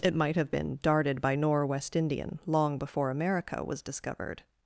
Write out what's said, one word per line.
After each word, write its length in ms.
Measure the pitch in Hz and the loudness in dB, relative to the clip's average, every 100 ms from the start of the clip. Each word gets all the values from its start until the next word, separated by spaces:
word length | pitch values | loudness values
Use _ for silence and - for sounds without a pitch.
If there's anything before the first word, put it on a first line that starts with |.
It 140 | 185 | 2
might 200 | 160 151 | 2 2
have 160 | 165 143 | 2 0
been 300 | 143 151 135 | -2 -2 0
darted 380 | 160 156 143 135 | 2 4 2 2
by 160 | 139 | 0
Nor' 320 | 139 151 147 | 2 2 2
West 300 | 143 139 - | 2 -2 -2
Indian 440 | 165 160 139 - - | 0 0 -2 -4 -8
long 320 | - 156 151 139 | 0 2 2 0
before 320 | 143 156 135 | -4 -2 0
America 540 | 135 175 185 - - | 0 0 -2 -2 -6
was 180 | - 143 | -4 -6
discovered. 640 | - 139 - - - - _ _ | -6 -8 -8 -6 -8 -10 _ _